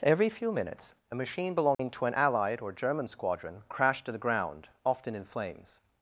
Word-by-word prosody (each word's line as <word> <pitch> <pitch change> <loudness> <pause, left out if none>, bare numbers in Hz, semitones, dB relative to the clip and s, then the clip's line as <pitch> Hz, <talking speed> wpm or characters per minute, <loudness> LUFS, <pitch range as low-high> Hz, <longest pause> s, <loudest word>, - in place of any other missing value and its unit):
Every 160 +10 +7
few 225 +1 -2
minutes - - -4 0.2
a - - -6
machine 180 +9 -2
belonging 140 -6 +3
to 130 0 -2
an 120 - +1
Allied 120 -4 +3
or 100 - -6
German 140 +7 -1
squadron 90 +1 -4
crashed 135 0 +3
to 120 - -4
the 115 - -9
ground, 90 -11 0 0.2
often 130 -3 0
in 100 - -8
flames. - - -8
130 Hz, 190 wpm, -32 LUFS, 110-145 Hz, 0.2 s, Every